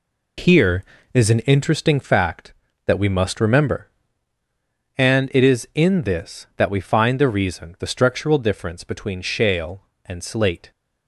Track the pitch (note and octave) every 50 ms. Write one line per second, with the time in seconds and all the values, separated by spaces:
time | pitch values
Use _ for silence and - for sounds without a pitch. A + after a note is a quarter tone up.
0 | _ _ _ _ _ _ _ - - F3+ F3+ E3 A2 F#2 F2 F#2 - _ - _
1 | _ _ - B2+ A2+ G2+ A2+ A2+ - - C#3 C#3+ C#3 - D#3 - - D#3+ D3+ C3+
2 | - - B2+ G#2 F2+ E2 D#2+ - _ - _ _ _ _ _ _ _ - G2 F#2
3 | G2+ G2+ F#2+ F2+ F#2 - - - A2+ G#2+ A#2+ C#3+ D3+ A#2+ - - - _ _ _
4 | _ _ _ _ _ _ _ _ _ _ _ _ _ _ _ _ _ _ _ -
5 | C3 C3 C3 C3+ C3+ C3 - C3+ B2 C3+ C3 A#2+ - _ _ D3+ D#3+ F#3 G3 F3+
6 | B2+ G2+ F2+ E2 - - - - - _ _ - A2 F#2 G2+ G2 - - - A2
7 | A2 A#2+ C3 C3 C#3+ C3 G#2 G2+ G2 F#2 F2 - - E2+ F2 _ - - - -
8 | B2+ B2+ - - - D3+ D#3 C#3+ A2+ G#2+ F#2+ - - F2 F#2+ - - - G#2 -
9 | - G#2+ F#2+ F#2 F2 - - - A#2+ G#2 F#2 E2+ D#2+ D#2+ F#2 G2 _ _ _ _
10 | _ - F#2 F2 - - - A2+ G#2+ F#2+ E2+ - - - _ _ _ _ _ _
11 | _